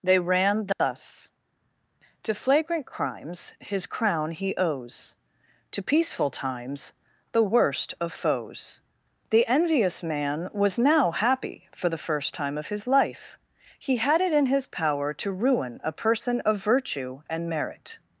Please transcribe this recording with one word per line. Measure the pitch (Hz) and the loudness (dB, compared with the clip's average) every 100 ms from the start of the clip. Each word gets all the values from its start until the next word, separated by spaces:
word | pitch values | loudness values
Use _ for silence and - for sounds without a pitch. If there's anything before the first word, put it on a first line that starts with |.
They | 180 185 | 6 4
ran | 175 185 196 208 190 - | 6 4 4 2 0 0
thus: | 139 - - - - _ _ _ _ _ _ _ _ _ | 0 0 -12 -14 -18 _ _ _ _ _ _ _ _ _
To | - | -4
flagrant | 208 254 285 311 330 - | -2 4 2 2 -4 -4
crimes | - 143 107 135 175 - - | -4 -4 -4 -8 -6 -8 -10
His | - 196 | -6 -4
crown | - - 220 165 156 | -4 0 0 0 -2
he | 165 196 | -2 -4
owes, | - 175 139 120 - - - _ _ _ _ _ | 0 0 -2 -6 -6 -8 -12 _ _ _ _ _
To | - | -8
peaceful | - 311 330 - 147 | 0 0 0 0 -2
times | - 131 123 123 139 - _ _ _ _ | 0 -4 -4 -6 -4 -4 _ _ _ _
The | 226 | 0
worst | 208 233 160 - - - | 2 4 2 0 -8 -6
of | 170 | -6
foes. | - 165 131 113 - - - _ _ _ _ _ | -2 0 0 -4 -8 -8 -10 _ _ _ _ _
The | 220 | 2
envious | 226 269 339 311 190 - | 4 2 4 4 2 0
man | 165 147 143 151 175 | -2 -2 0 -2 -4
was | 208 202 220 | 0 2 4
now | 254 311 185 | 4 4 2
happy | 156 226 262 98 - _ | 2 0 0 -2 -10 _
for | - 175 | -4 -2
the | 165 | -2
first | - 151 - | -2 -2 -2
time | - 143 147 | -4 -4 -4
of | 156 | -6
his | 208 240 | -6 2
life. | 269 170 123 - - _ _ - _ | 2 2 -4 -18 -20 _ _ -20 _
He | - 247 | -2 0
had | 247 330 | 2 2
it | 370 | 4
in | 302 262 | 4 4
his | 277 | 2
power | - - 160 143 143 151 | 0 -2 0 0 -2 -2
to | 202 | -4
ruin | 185 247 226 127 117 | 0 2 2 0 -4
a | 156 | -6
person | - 220 226 - 240 | -2 0 2 0 0
of | 214 208 | 0 0
virtue | 202 262 - 143 127 131 - | 2 2 2 -6 -6 -8 -8
and | 165 170 | -4 -2
merit. | 160 113 - - - _ _ | -2 -2 -4 -10 -10 _ _